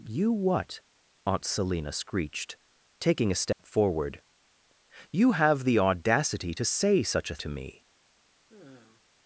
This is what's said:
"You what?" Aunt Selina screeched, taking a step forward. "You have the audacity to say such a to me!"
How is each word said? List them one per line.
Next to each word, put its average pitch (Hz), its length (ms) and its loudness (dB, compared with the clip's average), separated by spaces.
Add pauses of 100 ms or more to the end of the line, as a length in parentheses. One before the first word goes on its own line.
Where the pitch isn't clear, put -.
"You 170 240 -2
what?" 185 500 -2 (460)
Aunt 95 180 0
Selina 87 460 -2
screeched, - 640 -6 (420)
taking 131 320 2
a 90 100 -2
step - 240 -4
forward. 78 560 0 (920)
"You 233 220 4
have 151 300 2
the 120 160 4
audacity 95 760 2
to 120 120 -4
say 196 380 2
such - 280 -4
a - 100 -10
to - 120 -10
me!" 67 380 -12 (1400)